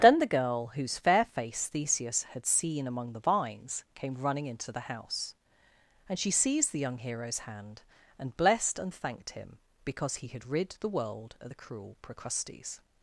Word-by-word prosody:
Then 235 +6 +12
the 315 - +4
girl 120 - 0
whose 135 -4 -2
fair 200 +6 +6
face 115 - -3
Theseus 130 -6 +1
had 130 -2 -11
seen 150 -5 +4
among 120 -1 -6
the 115 - -10
vines, 110 +2 0
came 135 -1 -7
running 140 +2 -2
into 115 -3 -8
the - - -6
house; - - -5 0.7
and 185 - -3
she 195 +2 0
seized 285 - +5
the 160 - -4
young 130 -3 -3
hero's 120 -1 -4
hand 105 -1 -14 0.3
and 130 -3 -9
blessed 195 +7 +5
and 185 - -5
thanked - - -7
him - - -15 0.3
because 140 0 -3
he 130 - -10
had 125 -1 -12
rid 170 +8 -2
the 215 - -2
world 115 - -5
of 120 - -14
the 135 - -13
cruel 110 -3 -14
Procrustes. - - -5
130 Hz, 180 wpm, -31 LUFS, 115-160 Hz, 0.7 s, Then